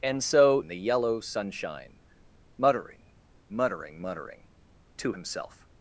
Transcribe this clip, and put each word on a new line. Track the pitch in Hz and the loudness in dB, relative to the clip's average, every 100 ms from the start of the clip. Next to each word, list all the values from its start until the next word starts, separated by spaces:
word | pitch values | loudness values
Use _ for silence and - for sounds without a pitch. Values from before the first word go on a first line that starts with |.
And | 131 135 | 0 -2
so | - 151 139 139 | 4 8 8 6
in | 78 | 0
the | 87 | -4
yellow | 104 123 117 113 | 0 2 2 -2
sunshine, | - 113 101 - 87 71 64 - - - - - - - | -4 -6 -6 -6 -10 -10 -16 -20 -20 -20 -20 -20 -20 2
muttering, | 135 123 - - - - - - _ | 2 2 -4 -20 -20 -20 -20 -20 _
muttering, | 107 127 87 78 78 | -2 -2 -2 -10 -10
muttering, | 92 82 - - - - - - - - | -8 -8 -12 -18 -20 -20 -20 -20 -20 -6
to | 131 | -6
himself. | 92 - - - - - - | -4 -8 -10 -10 -16 -20 -20